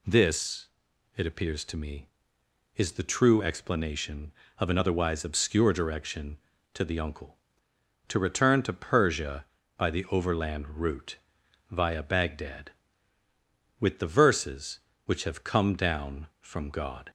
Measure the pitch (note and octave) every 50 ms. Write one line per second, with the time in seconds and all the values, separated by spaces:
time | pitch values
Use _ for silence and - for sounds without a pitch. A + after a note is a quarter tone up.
0 | _ - F2+ A#2 G2 E2 D#2 - - - - - - _ _ _ _ _ _ _
1 | _ _ _ - E2+ E2 - - F#2 E2 D2+ D2+ - - - E2 D2 D2 C#2+ C#2
2 | C2+ _ _ _ _ _ _ _ _ _ _ _ _ _ _ - G2+ E2 - -
3 | F2+ - - - C3 A#2+ A2+ G#2+ F#2+ E2 D#2 - - - F#2 D#2+ D#2+ D#2 D2+ D2
4 | - - D2+ D2 D2 D2 _ _ - _ _ - - F2 F2+ F#2 F2+ F#2+ E2+ E2+
5 | E2+ E2 D#2+ D#2 - E2+ D#2+ - - - - G#2 A#2 G#2+ F2 F2+ E2+ D#2+ D#2 D#2
6 | - - - D#2+ D2+ D2 D2+ - _ _ _ _ _ _ _ - F#2+ D#2 E2 E2
7 | D#2 D#2 D2+ - - - _ _ _ _ _ _ _ _ _ _ _ _ _ _
8 | _ _ - G#2 F#2 F2+ - - C3 C3 C3+ C#3 - - F#2 - - - - A#2+
9 | G2+ F2 D#2 D2+ D#2 C#2+ C#2 D2 - _ _ _ _ _ _ - F#2 E2+ D#2+ F2+
10 | F#2+ - G2 F#2 F2 F2+ E2+ E2 D#2+ D#2 D2+ D2 D2 C#2+ D2+ D#2 E2+ E2 C#2+ C2
11 | - - - _ _ _ _ _ _ _ _ _ _ _ - F2 F2 E2 E2+ D2+
12 | D2 - F#2+ F#2 F2 E2 D2+ C#2+ D2 C#2+ C2+ - - - - _ _ _ _ _
13 | _ _ _ _ _ _ _ _ _ _ _ _ _ _ _ _ G#2+ F#2+ - -
14 | G2 E2 D#2+ B2+ D3+ C#3 A2 - - D2 C2+ C#2 - - - - _ _ _ _
15 | _ - F#2+ - - E2+ D#2 - _ - - A2+ G2 G2+ F#2+ - F#2+ F2 D#2+ D2
16 | C#2+ C#2 C#2 C#2+ D2+ - _ _ _ - - E2+ D2+ C#2+ C#2+ E2 D2 C#2 C2+ C2+
17 | - -